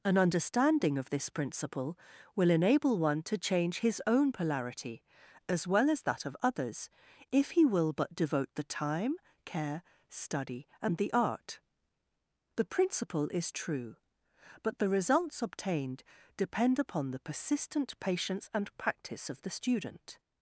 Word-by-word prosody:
An 195 -1 +4
understanding 190 - +4
of 130 - -5
this 140 -1 -1
principle 140 0 -4 0.4
will 180 -3 +5
enable 230 - +5
one 155 -2 +2
to 215 +5 -2
change 175 -1 +1
his 230 -2 +1
own 265 +4 +5
Polarity, 130 - -4 0.5
as 180 0 0
well 205 +10 +5
as 310 -2 +1
that - - -1
of - - -7
others, 250 0 -1 0.4
if 275 +1 +4
he 335 -2 +7
will 175 - +3
but 165 +3 -3
devote 145 -6 0
the 150 - -3
time, 155 - -2 0.3
care, 155 -1 -5 0.2
study 135 -3 -6 0.2
and 170 - 0
the 205 - 0
art. 240 0 0 1.0
The - - +1
principle 235 - 0
is 175 0 -2
true, 125 -9 -5 0.6
but 220 - -2
the 205 -2 +2
results 265 - +2
obtained 150 - -3 0.3
depend 235 +6 +2
upon 155 - -1
the 130 +1 -6
persistent 280 - -3
patience 190 +1 -2
and 205 -2 -3
practice - - -4
of - - -13
the - - -7
student. 245 -5 -3
180 Hz, 145 wpm, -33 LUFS, 150-240 Hz, 1.0 s, he